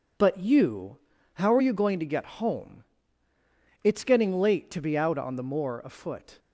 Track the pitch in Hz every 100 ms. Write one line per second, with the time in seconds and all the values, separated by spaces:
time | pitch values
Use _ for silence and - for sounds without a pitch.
0 | _ _ 196 185 196 285 160 101 95 -
1 | _ _ _ - 196 247 262 202 208 185
2 | 156 147 - - 220 135 95 95 _ _
3 | _ _ _ _ _ _ _ _ 208 202
4 | - 247 208 185 208 190 - 165 151 151
5 | 160 143 127 127 127 143 139 120 131 -
6 | 175 123 - - _